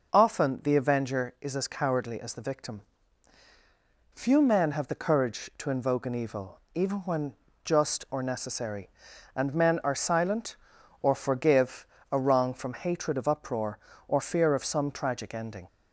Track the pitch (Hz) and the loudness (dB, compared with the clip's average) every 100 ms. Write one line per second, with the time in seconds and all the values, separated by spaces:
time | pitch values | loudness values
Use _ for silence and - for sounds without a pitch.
0 | _ 190 220 - 143 131 147 147 131 139 | _ 4 6 4 0 0 2 2 4 0
1 | 131 131 123 _ 143 135 - - 143 127 | 0 -2 -4 _ -8 -6 -6 -2 0 0
2 | 117 113 113 - 117 131 - 104 _ _ | -2 -10 -10 -8 -8 -8 -10 -14 _ _
3 | _ _ _ _ - _ _ _ _ _ | _ _ _ _ -20 _ _ _ _ _
4 | _ - - 285 277 208 156 151 139 - | _ -6 2 4 6 4 2 0 -6 -6
5 | - 147 127 - - - 147 131 127 127 | 2 2 2 -4 -14 -10 -4 -2 0 -2
6 | 127 120 113 107 95 - _ 165 190 202 | -2 -6 -6 -8 -10 -16 _ -4 -2 -2
7 | 180 160 147 - _ _ - 156 147 - | -4 -2 -4 -8 _ _ 2 2 2 -4
8 | - 135 127 123 127 - 113 104 - _ | -6 -6 -4 -6 -8 -6 -6 -6 -12 _
9 | - - - - 135 151 165 165 143 135 | -20 -20 -10 -4 -2 2 2 2 0 -2
10 | - 170 180 220 - - _ - - _ | 0 0 0 -2 -6 -18 _ -20 -20 _
11 | 139 131 - 127 156 135 127 - - _ | 0 0 0 2 4 6 4 -4 -20 _
12 | _ 139 135 131 127 127 127 123 175 175 | _ -2 2 2 2 -4 -10 -6 -6 -4
13 | - 131 120 151 - 117 107 104 - - | -4 -2 -2 -4 -4 -4 -4 -6 -18 -20
14 | - 143 - 170 160 139 - 156 143 - | -2 -2 0 2 2 2 0 -2 -2 -4
15 | 135 120 107 113 113 104 90 _ _ | -4 -4 -8 -8 -8 -12 -16 _ _